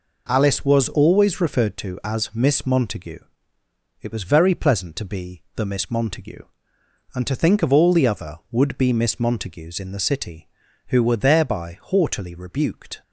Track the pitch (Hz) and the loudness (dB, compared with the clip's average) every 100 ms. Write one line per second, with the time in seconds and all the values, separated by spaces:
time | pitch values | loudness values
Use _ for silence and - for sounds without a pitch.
0 | _ _ - 131 143 - 135 143 127 147 | _ _ 0 4 4 2 2 2 4 2
1 | 151 190 202 - 160 - 110 - 101 90 | 4 4 2 0 -2 2 0 -2 -8 -8
2 | 107 110 - 113 135 143 127 127 117 95 | -4 -4 -4 0 0 2 0 0 0 -6
3 | 87 78 _ _ _ _ _ _ _ _ | -10 -14 _ _ _ _ _ _ _ _
4 | 110 107 92 147 185 175 156 113 90 - | -8 -8 2 2 4 2 2 2 -2 -10
5 | 95 98 90 90 _ - 101 98 - 117 | -6 -6 -8 -12 _ -6 -4 -4 -4 -2
6 | 113 - 98 - - _ _ _ _ _ | -2 -6 -12 -16 -18 _ _ _ _ _
7 | _ 127 117 127 170 202 139 143 175 175 | _ -6 -4 0 2 2 4 4 4 4
8 | 127 104 78 78 _ 117 143 - 127 117 | 2 0 -8 -14 _ 0 0 2 0 2
9 | 117 - 117 120 92 82 80 85 95 98 | 0 0 -2 -2 -6 -12 -12 -10 -8 -6
10 | - 139 95 80 _ _ _ _ - 127 | -4 -4 -6 -12 _ _ _ _ -2 0
11 | 117 117 131 160 151 95 85 87 - 196 | 2 2 2 2 2 -4 -6 -12 -2 0
12 | 165 - 90 87 90 135 143 - - - | 0 -2 -8 -10 -8 -4 -4 -4 -16 -18
13 | _ | _